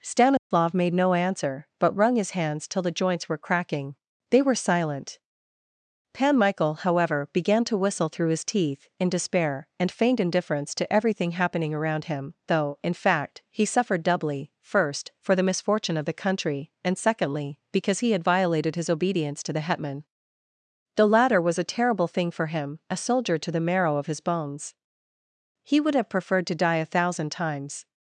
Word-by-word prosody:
Stanislav 245 - +3
made 175 -2 +1
no 185 0 +4
answer, 170 -6 -1
but 170 -2 +2
wrung 220 +5 +4
his 210 -5 0
hands 155 -5 -3
till 190 - -2
the 180 -1 -1
joints 175 0 -1
were 160 - -2
cracking. 155 -5 -3 0.4
They 245 +2 +8
were 270 -2 +3
silent. 175 - -1 0.9
Pan 280 +1 +3
Michael, 195 -8 +3
however, 160 -4 0
began 205 +6 +3
to 230 -2 0
whistle 190 -4 0
through 165 0 -1
his 160 -1 -1
teeth, 155 -10 -2
in 185 -1 +2
despair, 165 -5 -1
and 180 0 0
feigned 245 +1 +2
indifference 170 -6 -1
to - - -3
everything 210 -4 +2
happening 170 -3 -1
around 155 0 -2
him, 145 -1 -6
though, 150 -5 0
in 175 - -1
fact, 175 -4 0
he 215 -1 0
suffered 210 -6 +1
doubly, 155 -5 -1
first, 160 -9 -1
for 195 - +3
the 185 - +2
misfortune 190 0 0
of 155 -2 -3
the 165 - -3
country, 160 -6 -3
and 180 +1 0
secondly, 150 -10 -1
because 195 0 0
he 240 -1 +2
had 185 -5 0
violated 170 -4 +2
his 170 0 -4
obedience 165 -4 -1
to 160 - -5
the 155 - -1
hetman. 150 -3 -4 0.9
The 215 - +6
latter 220 -1 +6
was 170 +1 0
a 175 - -3
terrible 235 -8 +2
thing 170 0 -2
for 165 -1 -3
him, 155 -1 -5
a 185 - -3
soldier 240 -9 +1
to 160 +2 -6
the 165 -1 -1
marrow 170 -3 +2
of 145 - -4
his 155 -1 -4
bones. 155 -4 -4 0.9
He 290 +1 +3
would 305 0 +1
have 245 -6 +1
preferred 185 -2 0
to 180 - -2
die 165 -1 +2
a 160 - -1
thousand 175 -3 -1
times. 145 -5 -5
175 Hz, 180 wpm, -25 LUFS, 155-195 Hz, 0.9 s, They